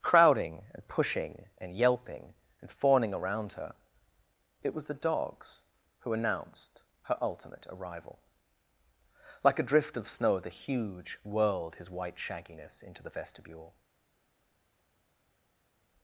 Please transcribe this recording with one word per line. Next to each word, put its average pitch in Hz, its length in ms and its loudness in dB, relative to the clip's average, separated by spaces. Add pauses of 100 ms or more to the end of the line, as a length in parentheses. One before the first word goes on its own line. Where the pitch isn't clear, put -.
Crowding 117 600 8 (100)
and - 140 -16
pushing 90 580 -2 (140)
and 90 180 -8
yelping 120 560 2 (260)
and - 120 -16
fawning 131 420 4
around 98 400 -4
her, - 220 -10 (880)
it 131 100 -2
was 151 120 -8
the 143 100 -6
dogs - 680 -4 (380)
who 117 140 -4
announced - 720 -4 (200)
her - 180 -2
ultimate - 480 -8
arrival. 90 500 -12 (1200)
Like 139 160 6
a 151 40 0
drift 143 340 2
of 107 120 -6
snow 104 300 2
the 90 100 -8
huge 101 720 -6
whirled 104 540 0
his 90 140 -12
white 90 260 -6
shagginess 85 640 -10
into 92 220 -14
the 85 80 -10
vestibule. 80 640 -12 (2250)